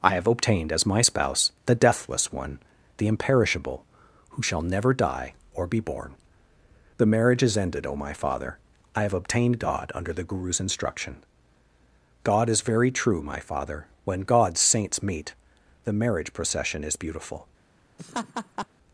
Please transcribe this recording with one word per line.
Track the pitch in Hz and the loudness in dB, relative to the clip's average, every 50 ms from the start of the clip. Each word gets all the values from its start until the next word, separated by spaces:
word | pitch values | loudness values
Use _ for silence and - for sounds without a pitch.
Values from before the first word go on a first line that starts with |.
| - | 2
I | 92 | 2
have | 98 90 90 | 0 2 2
obtained | 110 120 - - - 107 85 80 80 | 2 0 2 2 2 2 2 0 -2
as | 78 80 - | -2 0 0
my | 104 92 110 | 2 2 4
spouse | 117 - - - 73 67 69 - - - _ _ _ | 2 2 2 0 -2 0 0 0 -2 -2 _ _ _
the | - 123 | 2 4
Deathless | 113 131 120 - - - - 64 - - - | 6 6 6 6 4 -4 -6 -4 -4 -4 -4
One, | - 65 67 69 69 - _ _ _ _ _ _ _ - | -6 -8 -8 -8 -10 -12 _ _ _ _ _ _ _ -2
the | 107 | 0
Imperishable, | 107 110 - - - 139 127 107 - - 82 71 65 65 - - _ _ _ - _ _ _ _ _ | 0 0 0 2 4 4 4 4 4 0 -4 -4 -8 -10 -10 -14 _ _ _ -20 _ _ _ _ _
who | - - 110 | -10 -6 -4
shall | - 95 82 | -4 -2 -2
never | 80 87 92 98 107 127 131 | -2 -2 -2 2 2 2 2
die | 127 110 76 - 64 64 - - - - - - | 4 2 0 0 -4 -8 -10 -12 -20 -20 -12 -6
or | - 87 | -6 -4
be | 85 - 113 | -2 -2 -2
born. | 110 - 67 64 - - 67 _ _ _ _ _ _ _ _ _ _ _ - _ _ _ _ - | -2 -4 -8 -8 -10 -12 -14 _ _ _ _ _ _ _ _ _ _ _ -20 _ _ _ _ 2
The | 117 | 4
marriage | 107 110 110 113 123 123 123 | 4 6 6 6 4 4 6
is | 139 117 95 | 4 2 4
ended, | 107 95 87 73 71 64 | 2 0 0 -2 -4 -6
O | 67 71 | -6 -6
my | 71 73 71 82 | -6 -8 -8 -8
father; | - - 69 67 64 65 64 - _ _ _ _ _ _ _ _ | -4 -2 -2 -2 -4 -6 -10 -12 _ _ _ _ _ _ _ _
I | 110 | -2
have | 107 101 98 | 0 0 0
obtained | 90 92 - - 120 120 120 120 | -2 -2 0 0 2 2 2 2
God | 113 - 80 71 - - - - | 0 0 -2 -2 -2 -4 -6 -8
under | - 85 - - | -8 -6 -6 -6
the | 90 85 | -6 -6
Guru's | - 101 92 90 92 87 - | -6 -6 -6 -4 -4 -4 -2
instruction. | 95 95 - - - - - - - - - - - _ _ _ _ _ _ _ _ _ _ _ _ _ _ _ _ _ _ _ _ | -2 -4 -4 -2 -4 -4 -4 -6 -10 -10 -12 -16 -20 _ _ _ _ _ _ _ _ _ _ _ _ _ _ _ _ _ _ _ _
God | 113 101 107 117 | 2 4 4 4
is | 113 110 - | 2 2 0
very | - - 110 113 120 131 | 2 2 2 4 4 2
true, | 127 - - 127 98 82 73 | 2 2 2 2 2 2 -2
my | 73 67 71 | -6 -8 -10
father; | - - 80 69 69 67 76 76 - _ _ _ _ | -8 -6 -6 -6 -4 -6 -8 -12 -12 _ _ _ _
when | - 92 92 | -4 -4 -4
God's | 92 - 123 120 110 90 85 - | 2 4 6 6 6 4 2 2
saints | - - - 113 101 92 - - | 2 2 4 2 0 -2 -4 -4
meet, | - 101 87 78 76 - - _ _ _ _ _ _ _ _ _ _ | -4 -4 -4 -4 -8 -12 -16 _ _ _ _ _ _ _ _ _ _
the | 117 104 | -2 -2
marriage | 104 117 120 104 82 73 - _ | 0 0 0 0 0 -4 -6 _
procession | - 82 - - 76 71 - - 78 73 | -6 -6 -4 -4 -4 -4 -4 -6 -6 -6
is | 76 76 | -6 -6
beautiful. | - - 80 78 80 - - - - - _ _ _ _ _ _ _ _ _ _ - - - - 240 214 - _ 233 214 _ _ - 202 _ _ _ _ _ | -6 -6 -10 -8 -10 -12 -12 -14 -14 -16 _ _ _ _ _ _ _ _ _ _ -20 -20 -8 -8 -8 -8 -6 _ -12 -12 _ _ -12 -12 _ _ _ _ _